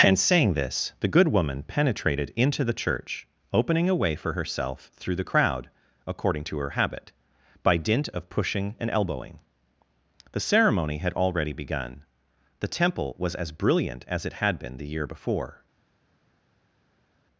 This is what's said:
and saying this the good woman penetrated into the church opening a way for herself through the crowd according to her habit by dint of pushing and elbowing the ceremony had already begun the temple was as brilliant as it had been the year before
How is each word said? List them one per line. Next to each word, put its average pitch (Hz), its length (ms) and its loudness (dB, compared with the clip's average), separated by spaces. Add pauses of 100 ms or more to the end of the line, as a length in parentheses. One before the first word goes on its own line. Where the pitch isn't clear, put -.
and 98 140 6
saying 160 360 4
this 69 460 -4
the 107 80 0
good 160 200 6
woman 78 340 2
penetrated 73 720 0
into 139 280 0
the 117 100 0
church - 540 -6 (260)
opening 165 340 2
a 190 60 2
way 98 220 2
for 78 180 -4
herself 69 640 -4
through - 180 -2
the 90 100 0
crowd 76 460 0 (380)
according 90 380 0
to 78 120 -6
her 71 140 -4
habit 98 400 -4 (500)
by 90 160 4
dint 107 320 0
of - 200 -8
pushing 101 500 -2
and 110 100 -4
elbowing 78 520 -2 (920)
the - 80 -2
ceremony 104 580 2
had 87 160 0
already 85 400 0
begun 71 500 -6 (580)
the - 60 -2
temple 87 520 -2
was 87 160 -2
as 82 160 -6
brilliant 98 560 0
as 85 180 -4
it - 80 -6
had 101 240 0
been 64 200 -10
the 71 100 -8
year 76 180 -2
before - 560 -6 (1800)